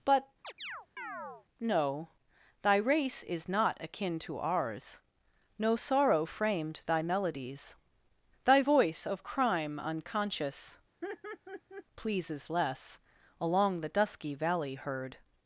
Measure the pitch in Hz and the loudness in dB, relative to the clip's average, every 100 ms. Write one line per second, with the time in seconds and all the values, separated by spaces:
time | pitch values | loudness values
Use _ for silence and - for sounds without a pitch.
0 | - 269 262 _ - - - 679 427 - | 6 4 4 _ -16 -12 -12 -12 -14 -12
1 | - 359 403 - _ _ 226 180 143 143 | -8 -8 -10 -12 _ _ 0 2 2 -2
2 | 165 _ _ _ _ _ 208 202 220 311 | -8 _ _ _ _ _ 4 4 4 2
3 | 269 - - 170 170 190 208 - 156 - | 2 -4 -4 -6 -2 0 0 0 -10 -4
4 | 190 160 - 165 156 180 127 107 - - | -4 -2 -4 -4 0 0 0 -4 -10 -14
5 | _ _ _ _ _ - 220 226 - 277 | _ _ _ _ _ -4 0 0 2 4
6 | 285 160 165 - 214 185 156 156 - 160 | 6 4 2 -2 0 0 -2 -6 -2 0
7 | 165 190 185 143 127 139 - - _ _ | 2 0 0 -4 -8 -10 -12 -14 _ _
8 | _ _ _ _ - 269 269 294 175 156 | _ _ _ _ 6 6 8 6 4 0
9 | 233 196 - - 247 175 151 147 156 160 | -4 -6 -6 0 2 2 -2 -4 -4 -4
10 | - 214 208 - 143 - - - _ _ | -4 -2 -2 -2 -4 -4 -8 -10 _ _
11 | 370 359 415 427 - 381 _ 392 - - | -10 -8 -10 -12 -12 -16 _ -16 -16 -8
12 | 220 196 165 147 - 165 147 131 - - | -2 -2 -2 -8 -2 0 0 -2 -8 -12
13 | _ _ _ _ 165 180 202 175 156 202 | _ _ _ _ 2 4 4 2 0 2
14 | 208 - 151 143 156 175 143 135 143 131 | 2 0 -6 -2 0 0 -2 -4 -4 -4
15 | 131 - _ _ | -6 -12 _ _